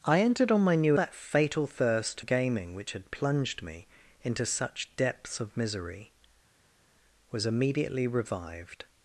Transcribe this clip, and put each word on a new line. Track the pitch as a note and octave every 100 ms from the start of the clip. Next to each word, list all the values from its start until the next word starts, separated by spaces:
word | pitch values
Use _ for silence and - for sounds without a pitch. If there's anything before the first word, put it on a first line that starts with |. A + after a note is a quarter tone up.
"I | - E3
entered | A#3 A#3+ B3
on | G#3+
my | F#3+
new | D#3+ D#3
that | C#3+ E3
fatal | - - D3 D3+ D#3
thirst | C#3+ - A#2+ A2+ G#2+ -
gaming | A2+ B2+ B2+ A2+ F2 F2+
which | G2+
had | G2+ -
plunged | - C#3 C#3+ C3 -
me | F2 E2 - - - _
into | B2 A#2 A#2
such | - B2+ - - -
depths | C3 - - -
of | G#2+ -
misery, | A2+ G2+ E2+ F2+ G#2+ _ _ _ _ _ _ _ _ _ _ _ _
was | A#2 A2
immediately | A2+ C3+ C#3 D3 C3 B2
revived. | B2 A2 G2 E2+ E2+ F2 - - _